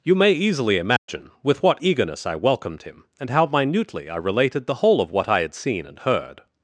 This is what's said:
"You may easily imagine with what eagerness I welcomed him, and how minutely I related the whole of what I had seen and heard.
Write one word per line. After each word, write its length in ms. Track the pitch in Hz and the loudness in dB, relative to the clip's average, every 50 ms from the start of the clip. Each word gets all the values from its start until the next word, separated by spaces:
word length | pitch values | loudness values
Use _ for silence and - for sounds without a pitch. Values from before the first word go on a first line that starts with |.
| _ | _
"You 120 | 156 185 | 2 2
may 160 | 190 196 208 | 4 4 2
easily 480 | 185 151 190 214 190 139 120 107 101 90 | 2 2 0 -2 0 0 0 2 2 0
imagine 500 | 85 101 123 117 _ - - - - 73 _ _ - | 2 0 0 0 _ -8 -14 -14 -14 -18 _ _ -2
with 180 | 135 139 - | -2 0 2
what 160 | - 185 151 - | 2 2 2 2
eagerness 460 | 160 185 170 123 101 80 73 - - | 0 0 0 0 -2 -2 -4 -8 -6
I 100 | 92 80 | -6 -2
welcomed 480 | 78 92 131 135 - - 87 80 76 | 2 2 2 2 0 -4 -10 -12 -10
him, 220 | - - 76 85 _ _ _ _ | -16 -18 -20 -20 _ _ _ _
and 100 | 139 120 | -10 -2
how 160 | 127 156 165 | 2 2 2
minutely 640 | 151 143 143 139 135 160 214 226 - - - 71 | 2 2 0 0 0 0 -2 -4 -4 -8 -12 -10
I 80 | 76 82 | -8 -8
related 500 | 85 82 95 98 120 135 131 - 147 123 | -4 -4 -2 0 0 0 0 -2 -4 -6
the 100 | - 135 | -6 -4
whole 260 | - - 220 214 135 | 0 2 2 4 2
of 100 | 92 78 | 0 0
what 160 | 87 98 - | -2 -2 0
I 140 | - 107 92 | 2 0 0
had 120 | 82 78 - | 0 -2 -6
seen 320 | - - 143 113 90 73 | -6 -6 -4 -4 -4 -6
and 140 | 69 69 - | -10 -16 -6
heard. 400 | - 131 123 85 65 - - - _ _ _ _ | -2 -2 -2 -2 -2 -8 -18 -20 _ _ _ _